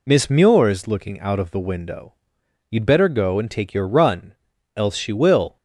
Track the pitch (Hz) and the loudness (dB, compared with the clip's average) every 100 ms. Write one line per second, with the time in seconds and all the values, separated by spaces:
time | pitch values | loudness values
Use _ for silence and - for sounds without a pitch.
0 | - 139 - 139 202 220 110 95 - 101 | 2 0 2 4 6 6 4 0 -4 -6
1 | - 98 101 98 90 98 92 90 85 - | -6 -10 -4 -4 -2 -6 -4 -6 -8 -14
2 | - _ _ _ _ _ _ 113 107 156 | -16 _ _ _ _ _ _ -4 2 2
3 | 190 123 92 98 113 - 101 98 95 131 | 2 0 0 -2 -4 -6 -6 -4 0 2
4 | 156 90 - _ _ _ _ - 104 - | 2 0 -12 _ _ _ _ -4 -4 -4
5 | - 104 170 147 85 _ | -8 0 2 2 0 _